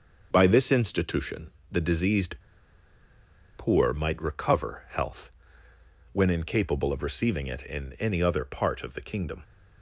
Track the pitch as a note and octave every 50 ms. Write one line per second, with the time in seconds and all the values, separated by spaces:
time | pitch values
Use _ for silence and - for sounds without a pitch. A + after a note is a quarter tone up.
0 | _ _ - - - - - F2+ F#2+ F#2 G#2 B2+ - - C#3 B2 A2+ - - F2
1 | D#2+ - - - D#2 - - E2 E2 - _ _ _ - - F2+ D#2+ F2 E2+ D#2+
2 | F2+ G2 G#2+ G2+ F#2 - - - _ - _ - _ _ _ - _ _ - _
3 | - _ - - - _ _ - - - - - - A#2 G2+ D#2+ B1+ B1 C2+ D2
4 | D#2 D#2+ D#2+ E2 E2 D#2 - - - - - D#2+ C2+ A1 - - - - - -
5 | C#2 - - - - - - - - - - - - - - _ - - _ _
6 | - - - G2 F#2+ F#2 F2 E2+ D#2+ - - A#2 G2 - D#2 C#2 - C#2+ C#2+ C2+
7 | D2 C#2+ - - A#2 A#2+ G2 D2+ C2+ C2 B1 - - - D2 D2 C#2 C2 - -
8 | A2 A2 G2 E2+ F2 F2 D2 C#2 B1+ - - - A2 E2 B1+ - - - - -
9 | - - - G#2 F2 C#2+ - - - - - - - - - -